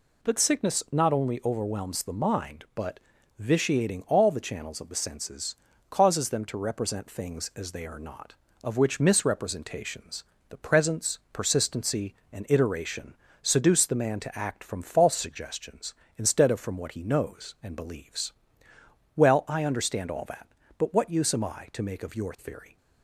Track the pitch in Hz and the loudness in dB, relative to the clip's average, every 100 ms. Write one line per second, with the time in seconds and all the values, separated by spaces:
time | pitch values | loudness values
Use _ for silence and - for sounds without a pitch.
0 | _ _ - 226 - 302 196 - - 147 | _ _ -2 2 2 2 2 -2 -2 2
1 | 165 143 131 120 120 113 104 107 92 90 | 4 4 0 0 -2 0 -2 -2 -4 -6
2 | - 92 165 190 - 76 - - 92 - | -6 -2 0 0 -4 -16 -10 -6 -6 -8
3 | _ _ _ - 107 165 - 131 113 92 | _ _ _ -12 0 2 2 0 0 -4
4 | - 165 214 139 - 92 78 80 80 92 | 0 4 4 2 -6 -8 -8 -12 -8 -6
5 | - 71 - 69 - - _ _ _ - | -6 -8 -12 -8 -10 -10 _ _ _ 4
6 | 196 160 127 110 104 101 101 - 110 98 | 6 6 -2 -2 -4 -4 -4 -2 -4 -4
7 | - - 90 80 - - 90 87 82 76 | -8 -10 -8 -8 -10 -8 -10 -8 -10 -10
8 | 73 65 - - _ _ - 113 135 - | -14 -14 -18 -20 _ _ -4 4 4 6
9 | 151 202 139 104 - 87 78 - - - | 4 4 2 -2 -4 -8 -8 -10 -10 -12
10 | - - _ _ _ - - 156 156 160 | -12 -16 _ _ _ -16 2 4 4 -2
11 | - - _ - - 139 - 123 - 110 | -6 -8 _ -6 0 2 2 -2 -4 -4
12 | 98 _ _ - 101 139 123 82 82 - | -6 _ _ -12 2 4 4 0 -6 -10
13 | - - _ _ - 135 147 175 - 123 | -12 -20 _ _ 0 4 6 4 2 0
14 | 113 104 - 107 104 - - 92 85 - | 0 -4 -6 -6 -8 -8 -10 -10 0 6
15 | 170 - 80 - 78 - - - - _ | 6 4 -6 -10 -10 -12 -14 -14 -14 _
16 | _ - 107 - 139 110 - 90 87 - | _ -2 0 6 6 4 -4 -8 -8 -8
17 | 95 143 104 - - - 104 82 82 80 | 0 0 0 -6 -18 -14 -12 -10 -10 -12
18 | - - - _ _ _ - - - _ | -12 -10 -10 _ _ _ -20 -20 -20 _
19 | _ - 147 139 - 156 147 123 - 104 | _ 6 6 6 2 -4 -2 -2 -2 -4
20 | 90 78 - - - _ _ _ - 196 | -4 -8 -10 -14 -16 _ _ _ 2 2
21 | - 165 151 127 101 - - - 101 92 | 2 0 2 0 -2 -6 -12 -6 -6 -6
22 | 98 110 98 - - - - _ _ _ | -8 -6 -8 -8 -14 -14 -18 _ _ _